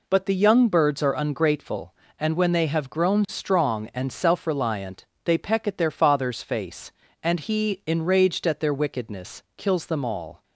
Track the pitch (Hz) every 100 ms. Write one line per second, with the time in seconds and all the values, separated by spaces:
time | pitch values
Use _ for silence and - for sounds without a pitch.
0 | _ 190 190 190 208 240 240 175 151 147
1 | 147 131 151 139 156 151 - 107 85 _
2 | _ _ 156 160 175 170 160 156 135 156
3 | 175 208 202 - - 185 139 110 107 127
4 | 131 - 175 170 - 143 120 104 95 95
5 | _ _ - 165 - 220 214 - 160 -
6 | 151 139 127 120 - 117 90 - - _
7 | _ _ 165 170 - 214 214 180 - 165
8 | 160 185 185 - 170 151 151 139 147 -
9 | 113 101 90 - _ - 202 185 - 151
10 | 123 98 80 - _